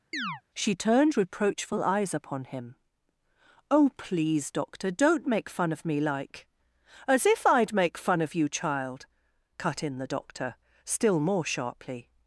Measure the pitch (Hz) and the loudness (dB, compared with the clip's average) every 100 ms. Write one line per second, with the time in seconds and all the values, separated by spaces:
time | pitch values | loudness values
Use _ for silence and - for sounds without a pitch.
0 | _ 285 1077 1047 _ - - 190 220 240 | _ -8 -8 -8 _ -6 -4 -2 2 4
1 | 311 277 190 - 208 - - - 160 196 | 4 2 -2 0 -2 -2 -6 -2 0 0
2 | 196 151 - 135 131 131 120 127 _ _ | -2 -6 -6 -10 -8 -12 -12 -18 _ _
3 | _ _ _ _ _ _ _ 294 285 - | _ _ _ _ _ _ _ 4 4 2
4 | - 175 156 156 139 156 - - 190 185 | -4 -2 2 0 -2 -6 -6 -6 -6 2
5 | 285 330 - 214 - - 170 156 170 147 | 4 4 0 -2 -2 -2 -2 -2 -2 -2
6 | 151 139 - - _ _ _ _ _ - | -2 -4 -8 -16 _ _ _ _ _ -12
7 | - 262 392 453 392 277 220 202 175 - | 0 2 4 4 4 4 4 2 0 0
8 | - 175 160 170 147 - 165 139 131 127 | 0 0 0 0 -2 -2 -4 -4 -6 -10
9 | - _ _ _ _ - 180 143 151 127 | -18 _ _ _ _ -6 -6 -4 -6 -6
10 | 131 139 - - 127 - _ _ - - | -6 -6 -8 -8 -8 -8 _ _ -8 0
11 | 226 170 151 196 147 - 123 - - 123 | 2 4 2 0 -2 -4 -6 -8 -12 -12
12 | - _ | -14 _